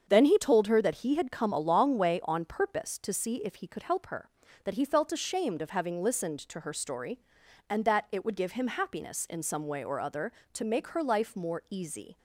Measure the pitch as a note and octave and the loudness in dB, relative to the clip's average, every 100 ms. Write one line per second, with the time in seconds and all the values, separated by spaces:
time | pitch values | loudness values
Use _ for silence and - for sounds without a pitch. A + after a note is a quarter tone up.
0 | _ G3+ C#4+ G4+ - A3+ G3+ A3 G3 D#3 | _ 8 8 6 6 4 6 4 4 0
1 | A#3+ D4 B3+ - G#3+ D3+ D#3 F3 C#4 B3 | 0 0 -2 -2 0 0 2 4 4 4
2 | F3 F3 - E3 E3 - G4 - - - | 2 2 -2 -4 -4 -4 -2 -2 -6 -10
3 | - F#3+ A3+ A#3 G3 - F3 - - F4+ | -6 -4 -4 -4 -6 -10 -12 -12 -4 -4
4 | - B2 - _ _ - - F#3+ C#4 D#4 | -2 -12 -12 _ _ -10 -6 -4 2 2
5 | D#4 E4 - F#4+ D#4 D#3+ D#3 G3 E3+ F3 | 2 -4 -4 -2 -2 -4 -4 -4 -2 -2
6 | G3+ - F3 D3 - E3 D3+ D#3 - B2 | -2 -2 -4 -6 -10 -12 -8 -8 -8 -8
7 | B2+ B3+ _ _ _ - _ G#3+ A3+ G#3 | -8 -10 _ _ _ -20 _ 0 2 2
8 | - G3 - F#3 F3+ A3 B3+ - F#4+ E3 | 0 -4 -4 -2 -4 -2 -4 -2 -4 -6
9 | - - - E3 D#3 D#3 D3 C#3+ A2+ C3+ | -8 -10 -8 -6 -4 -4 -4 -6 -4 -4
10 | C#3+ D3 G#3+ - _ - A3 A#3 - E4+ | -4 -6 -8 -10 _ -8 -2 -2 -2 -4
11 | C#4+ G#3+ A3+ G3 E3+ E3+ _ G3 D#3+ G#2 | 0 0 -2 -6 -6 -6 _ -10 -8 -10
12 | - - | -14 -20